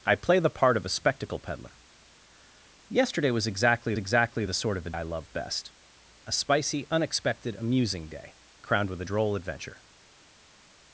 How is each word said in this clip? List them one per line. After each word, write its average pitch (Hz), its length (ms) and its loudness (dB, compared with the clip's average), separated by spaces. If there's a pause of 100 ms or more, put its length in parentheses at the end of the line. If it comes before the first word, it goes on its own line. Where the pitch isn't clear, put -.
I 104 120 6
PLAY 180 240 4
THE 160 100 2
PART 127 280 4
OF 92 80 -2
A 90 40 -4
SPECTACLE - 520 -2
PEDDLER 60 320 -10 (1160)
Yesterday 175 400 2
was 113 160 2
exactly 113 500 2
exactly 110 480 2
the 92 100 -4
sort 104 240 -2
of 82 80 -6
a 82 60 -6
I 85 120 -6
love 82 300 -8
best - 380 -6 (560)
a - 60 -6
spicy, 143 580 0
unexpected, 143 640 -2
amusing 107 540 0
day 76 260 -16 (260)
crowned 101 300 0
with 90 100 -8
a 92 40 -4
droll 104 340 0
adventure. 87 460 -10 (1120)